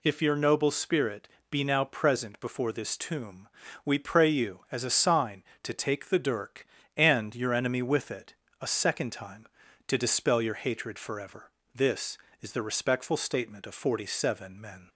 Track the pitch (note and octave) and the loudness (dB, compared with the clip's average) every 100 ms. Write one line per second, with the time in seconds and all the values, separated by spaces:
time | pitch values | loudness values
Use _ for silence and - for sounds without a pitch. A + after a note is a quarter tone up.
0 | D#3+ C#3+ D3+ D3 D3 D3+ D3 - - D#3+ | 0 2 0 4 4 6 4 0 0 0
1 | A#2 G#2 - _ _ C#3+ C#3 C#3 C3+ - | 0 -4 -16 _ _ -2 2 2 0 2
2 | D3+ B2 A2+ - A#2 - A#2+ G#2+ G#2+ - | 2 2 -2 -8 -8 -4 -4 -2 -6 -6
3 | - D#3 A2 F#2 G2+ - - - - C#3+ | -6 -6 -8 -16 -20 -20 -20 -10 0 0
4 | - E3+ D#3+ D3 G#2+ F2+ _ B2 B2 - | 4 6 6 4 0 -4 _ -6 0 2
5 | F#3 E3 A#2 G2 _ - - - - C#3+ | 4 4 2 -8 _ -14 -10 -4 -2 -2
6 | - F3+ C3+ A2+ G2 - - - _ - | 0 0 2 -2 -6 -14 -20 -20 _ 4
7 | D#3 B2+ G#2+ A#2 B2 A#2+ B2+ B2 B2 C#3+ | 4 4 0 -2 0 2 0 -2 2 0
8 | - F#2+ - _ _ _ B2 - F3 - | 0 -12 -12 _ _ _ -6 0 0 0
9 | B2+ - G2+ G2+ A2 _ - _ - B2+ | -6 -6 -12 -14 -20 _ -20 _ -2 0
10 | A#2+ - - A#2 A2+ G#2 C3 A2 A#2 G#2 | 2 0 2 2 2 -2 -4 -4 -8 -10
11 | - G#2+ G2 A2 - _ _ - C3+ G2+ | -10 -10 -10 -16 -20 _ _ 0 2 2
12 | - - _ _ G#2+ B2+ G#2+ - - B2+ | -6 -12 _ _ -8 -6 -4 -2 0 0
13 | - D#3 - C3+ A2 G2+ G2+ - C#3 A2 | 0 -4 -2 -4 -4 -12 -14 -4 -2 -2
14 | G2+ - C#3 G#2+ F#2+ F#2+ G#2+ F#2+ F2+ | -4 -2 -2 -2 -10 -14 -16 -16 -20